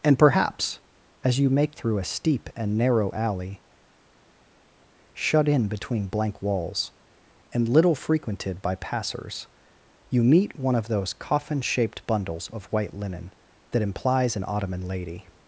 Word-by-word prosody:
And 145 -3 +6
perhaps 140 - +4 0.4
as 130 0 +3
you 140 -1 +5
make 145 +3 +2
through 115 -8 -2
a 95 - -4
steep 150 - -1
and 105 -2 -1
narrow 115 -4 +3
alley, 100 -3 -4 1.5
shut 155 -1 +3
in 140 -7 +3
between 105 0 -3
blank 105 +1 -3
walls, 100 -4 -2 0.6
and 120 -1 +1
little 160 +7 +7
frequented 110 - -2
by 95 -1 -1
passers, 95 - -6 0.6
you 125 -2 +3
meet 165 - +5
one 130 -2 +1
of 115 -2 0
those 100 -4 -1
coffin 145 -1 -2
shaped 120 -3 -1
bundles 95 -7 -2
of 110 -4 -10
white 110 -1 -2
linen 95 -3 -8 0.4
that 120 -2 +2
implies 125 +4 +1
an 95 -2 -4
Ottoman 95 -3 -4
lady. 90 -2 -7
110 Hz, 145 wpm, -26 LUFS, 100-130 Hz, 1.5 s, little